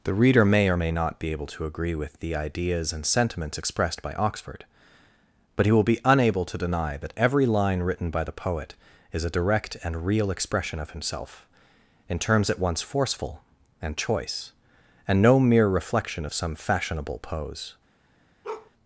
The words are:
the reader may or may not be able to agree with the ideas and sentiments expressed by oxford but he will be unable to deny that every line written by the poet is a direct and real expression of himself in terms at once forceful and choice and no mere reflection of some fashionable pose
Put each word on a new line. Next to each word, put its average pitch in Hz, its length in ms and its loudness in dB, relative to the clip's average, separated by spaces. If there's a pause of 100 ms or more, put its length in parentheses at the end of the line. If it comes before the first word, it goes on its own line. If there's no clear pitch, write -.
the 95 120 -2
reader 120 280 6
may 101 240 4
or 90 100 2
may 82 140 0
not 82 280 -2
be 80 120 -4
able 76 160 -6
to - 180 -8
agree 82 280 -4
with 76 260 -8
the 82 160 -6
ideas 82 560 -4
and 78 140 -8
sentiments 92 540 -2
expressed - 440 -4
by 73 120 -8
oxford - 500 -6 (960)
but 101 80 4
he 107 80 6
will 110 100 6
be 113 220 2
unable 120 400 4
to - 120 -10
deny 82 400 -2
that 82 200 -12
every 131 280 4
line 101 360 2
written 90 280 -2
by 82 140 -2
the - 80 -4
poet 82 440 -6 (360)
is 82 140 -4
a 85 40 -2
direct 90 540 0
and 82 220 -4
real 101 260 2
expression 90 480 -4
of 73 120 -8
himself - 540 -10 (640)
in 87 100 -2
terms 107 320 2
at 78 100 -2
once 87 220 -2
forceful - 600 -4 (400)
and 80 180 -6
choice - 560 -6 (540)
and 95 160 4
no 127 160 8
mere 117 280 6
reflection 92 600 -2
of 73 80 -8
some 80 220 -6
fashionable 76 640 -4
pose 71 560 -10 (1120)